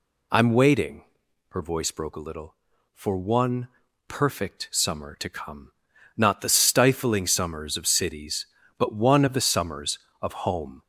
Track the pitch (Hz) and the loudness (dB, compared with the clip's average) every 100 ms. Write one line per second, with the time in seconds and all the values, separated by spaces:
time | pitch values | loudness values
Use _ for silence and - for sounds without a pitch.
0 | _ _ _ 110 117 117 139 139 73 - | _ _ _ 4 4 6 6 4 -2 -8
1 | _ _ _ _ _ 92 82 82 78 - | _ _ _ _ _ -10 -4 -4 -4 -6
2 | 78 - 76 80 78 _ _ _ _ _ | -10 -8 -10 -12 -14 _ _ _ _ _
3 | - 95 92 120 123 123 123 _ _ _ | -4 -2 0 0 0 -2 -8 _ _ _
4 | _ - 143 - 92 _ - - - 78 | _ -2 -2 -2 -8 _ -8 -2 -2 -4
5 | 73 - - - - 71 71 _ _ _ | -10 -10 -10 -10 -14 -14 -18 _ _ _
6 | _ - 110 95 123 - - 135 127 131 | _ 2 2 2 0 2 4 6 4 4
7 | 127 104 90 - 90 78 76 85 82 - | 0 0 0 -2 -2 -6 -8 -6 0 0
8 | 90 76 76 - - _ _ _ 123 107 | -2 -6 -8 -8 -10 _ _ _ -2 2
9 | 120 143 139 131 - - 85 73 73 - | 4 6 4 2 0 0 -2 -6 -8 -10
10 | _ _ - - - 87 71 67 | _ _ -8 -4 -4 -4 -8 -14